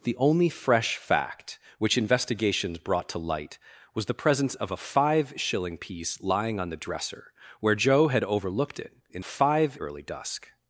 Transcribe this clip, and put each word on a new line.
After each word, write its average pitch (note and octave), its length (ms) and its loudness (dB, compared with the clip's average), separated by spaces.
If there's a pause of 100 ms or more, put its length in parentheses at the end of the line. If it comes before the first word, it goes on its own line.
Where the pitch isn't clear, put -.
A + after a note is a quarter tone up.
The B2 140 -2
only D#3+ 320 4
fresh - 480 2
fact - 640 -4 (180)
which A2 200 2
investigations G#2 800 0
brought F2 320 -2
to F2+ 100 -6
light D#2 400 -6 (340)
was G#2+ 120 -4
the B2 80 -4
presence C#3 420 0
of - 160 -6
a F2+ 60 -4
five D3 580 2
shilling F2+ 420 -4
piece - 440 -10
lying G2+ 380 0
on F2 100 -4
the E2 80 -6
dresser, - 560 -8 (260)
where G#2+ 160 4
Joe C3+ 320 6
had C3 160 2
overlooked G2+ 560 -2
it - 180 -14 (140)
in F2+ 100 -8
five C#3+ 580 2
early D2 220 -8
dusk. - 500 -10 (180)